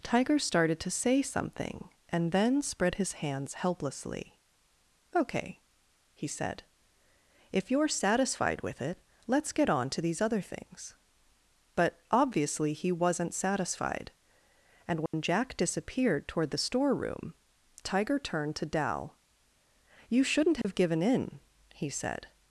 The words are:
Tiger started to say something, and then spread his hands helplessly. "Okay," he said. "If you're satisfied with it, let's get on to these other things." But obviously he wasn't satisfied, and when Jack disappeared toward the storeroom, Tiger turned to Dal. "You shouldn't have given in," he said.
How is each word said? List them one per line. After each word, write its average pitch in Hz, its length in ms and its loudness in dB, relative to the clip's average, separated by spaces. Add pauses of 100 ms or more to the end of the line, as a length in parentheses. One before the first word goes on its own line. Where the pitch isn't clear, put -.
Tiger 262 360 4
started 165 420 2
to 185 100 -4
say 262 300 2
something, - 680 -6 (200)
and 170 220 0
then 233 320 4
spread - 320 0
his - 180 -2
hands 139 400 -4
helplessly. - 840 -4 (760)
"Okay," - 460 -2 (520)
he - 140 -8
said. - 360 -6 (880)
"If - 180 -2
you're 294 180 2
satisfied 233 720 0
with - 200 -8
it, 151 160 -4 (300)
let's 277 260 0
get 294 160 4
on 135 220 2
to - 100 -2
these 165 200 0
other 220 200 2
things." - 540 -14 (800)
But - 240 2 (100)
obviously 160 640 2
he 180 180 -2
wasn't 175 420 0
satisfied, - 760 -2 (760)
and 165 120 -2
when 156 220 -2
Jack 180 340 0
disappeared 180 720 0
toward 160 240 -2
the - 60 -4
storeroom, - 760 -2 (500)
Tiger 220 360 0
turned 151 380 -4
to - 80 -2
Dal. 131 500 -2 (960)
"You 247 140 4
shouldn't 311 340 4
have 208 180 -4
given 165 260 4
in," 185 380 2 (340)
he 151 160 -6
said. - 380 -6 (240)